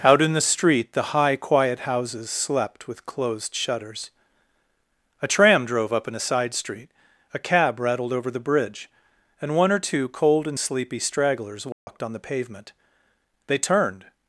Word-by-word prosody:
Out 135 Hz, +2 st, +9 dB
in 155 Hz, 0 st, +3 dB
the 155 Hz, -, +1 dB
street 150 Hz, -5 st, +3 dB
the -, -, -2 dB
high, 145 Hz, -2 st, +3 dB
quiet 135 Hz, -4 st, +1 dB
houses 120 Hz, -4 st, -5 dB
slept -, -, -2 dB
with -, -, -12 dB
closed 115 Hz, -4 st, -5 dB
shutters. 110 Hz, -1 st, -5 dB, 1.1 s
A -, -, -2 dB
tram 205 Hz, -7 st, +7 dB
drove 115 Hz, -2 st, -2 dB
up 115 Hz, -, -2 dB
in 125 Hz, -, -8 dB
a -, -, -8 dB
side 125 Hz, 0 st, -1 dB
street, -, -, -6 dB, 0.5 s
a -, -, -4 dB
cab 160 Hz, -9 st, +2 dB
rattled 120 Hz, 0 st, -2 dB
over 130 Hz, 0 st, -3 dB
the 130 Hz, -, -6 dB
bridge, 125 Hz, -5 st, -2 dB, 0.5 s
and 150 Hz, +1 st, -5 dB
one 185 Hz, +3 st, +4 dB
or 200 Hz, -, +4 dB
two 150 Hz, -9 st, -2 dB
cold 155 Hz, +2 st, +2 dB
and 145 Hz, -3 st, -5 dB
sleepy 130 Hz, -3 st, -3 dB
stragglers 115 Hz, -9 st, -2 dB
walked 125 Hz, +1 st, -16 dB
on 115 Hz, -1 st, -7 dB
the 110 Hz, -, -10 dB
pavement. 125 Hz, -7 st, -8 dB, 0.8 s
They 140 Hz, -, +1 dB
turned 145 Hz, -, 0 dB
130 Hz, 170 wpm, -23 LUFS, 115-150 Hz, 1.1 s, Out